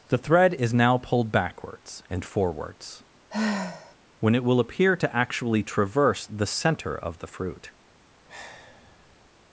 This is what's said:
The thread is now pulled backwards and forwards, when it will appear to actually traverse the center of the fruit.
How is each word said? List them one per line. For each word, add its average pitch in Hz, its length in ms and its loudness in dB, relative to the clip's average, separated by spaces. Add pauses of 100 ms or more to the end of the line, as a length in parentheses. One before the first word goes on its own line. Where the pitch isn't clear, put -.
The 123 100 2
thread 175 360 4
is 120 200 0
now 123 240 6
pulled 120 340 0
backwards - 760 -4
and 87 160 -4
forwards, 87 760 -4 (1160)
when 110 140 4
it 127 100 0
will 123 160 4
appear 185 360 2
to 139 200 -2
actually 117 460 0
traverse 107 640 0
the 104 200 -2
center - 500 -2
of 85 220 -8
the - 80 -14
fruit. - 460 -10 (1800)